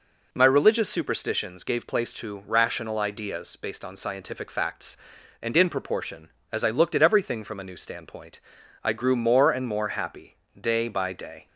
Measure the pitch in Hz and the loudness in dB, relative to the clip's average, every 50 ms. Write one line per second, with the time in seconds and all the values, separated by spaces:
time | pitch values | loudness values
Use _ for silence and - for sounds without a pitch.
0 | _ _ _ _ _ _ _ 123 127 131 131 143 160 214 220 233 214 - - 180 | _ _ _ _ _ _ _ 6 6 6 8 8 6 6 6 4 -2 -2 -2 -4
1 | 147 - 113 - - 120 104 - - 92 90 90 - - 120 120 - - - 120 | -2 -2 -4 -2 -2 -2 -2 -2 -4 -6 -10 -10 -4 -2 -2 -2 -2 -2 -2 -2
2 | 117 - - - - 110 104 98 104 95 110 113 117 120 - - 113 113 110 107 | -2 -2 -6 -8 -8 -8 -8 -8 -6 0 2 2 2 2 0 -6 -4 -2 -2 0
3 | 104 104 104 107 107 101 87 85 87 - - _ - 101 92 - - 95 98 - | 0 -2 -2 -4 -6 -6 -6 -6 -8 -10 -12 _ -8 -8 -8 -8 -10 -10 -10 -6
4 | - 107 98 98 95 - - - 104 - - 104 87 82 - _ - - - _ | -6 -6 -6 -6 -8 -10 -8 -8 -10 -6 -4 -2 -2 -2 -4 _ -14 -14 -14 _
5 | - - - - - - _ _ - 117 117 156 185 170 - 135 - - 113 95 | -20 -20 -20 -20 -20 -20 _ _ -6 0 4 4 4 4 2 -4 -2 -2 -4 -2
6 | - - 98 78 80 - _ _ _ _ - 110 117 110 113 131 170 - - 143 | -2 -6 -12 -12 -16 -20 _ _ _ _ -4 0 0 0 4 2 2 2 4 4
7 | 147 175 220 208 - - 127 110 107 - 107 98 95 95 90 - - - 90 87 | 4 6 6 4 2 0 -6 -6 -4 -8 -8 -8 -8 -10 -10 -12 -10 -12 -12 -12
8 | 82 - - 87 80 82 - - _ - - - - - - _ - 110 113 107 | -12 -14 -14 -14 -14 -16 -18 -20 _ -20 -20 -20 -20 -20 -20 _ -2 -2 -2 2
9 | 117 127 131 120 113 113 120 131 139 139 - 131 131 120 104 104 107 101 - - | 2 2 2 4 4 4 6 6 6 6 4 0 -2 -2 -2 -2 -2 -2 -2 -4
10 | 92 85 - 78 82 - _ _ _ _ _ 101 101 117 113 117 117 117 101 98 | -6 -6 -8 -14 -18 -18 _ _ _ _ _ -4 -2 0 0 0 0 -2 -2 -2
11 | 92 92 95 - 82 80 80 82 - _ _ | -2 -2 -4 -8 -12 -12 -14 -16 -20 _ _